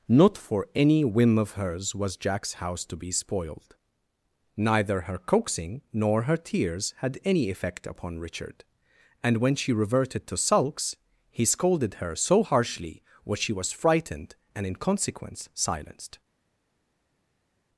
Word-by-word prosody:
Not 160 - +8
for 100 -3 -3
any 150 +1 +6
whim 120 -1 +5
of 110 -1 0
hers 95 0 -4
was 100 -2 -4
Jack's 85 - -3
house 85 0 -6
to - - -10
be 90 +2 -11
spoiled. 90 -3 -4 0.8
Neither 105 -2 +2
her 90 0 -7
coaxing 115 - -1
nor 110 0 +2
her 160 +6 +2
tears 105 - -2
had 130 0 -4
any 185 - +2
effect 95 - -6
upon 85 -2 -10
Richard, 85 0 -11 0.6
and 120 -1 +3
when 130 +5 +3
she 135 -2 0
reverted 125 +4 0
to - - -7
sulks, - - +2 0.3
he 115 - -1
scolded 165 - +3
her 85 -3 -7
so 185 - +5
harshly 120 - -1 0.2
what 105 0 -3
she 110 - 0
was 95 -3 -2
frightened, 160 - 0 0.2
and 100 -2 -5
in 95 - -6
consequence 195 +1 -3
silenced. - - -4
110 Hz, 140 wpm, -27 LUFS, 95-135 Hz, 0.8 s, Not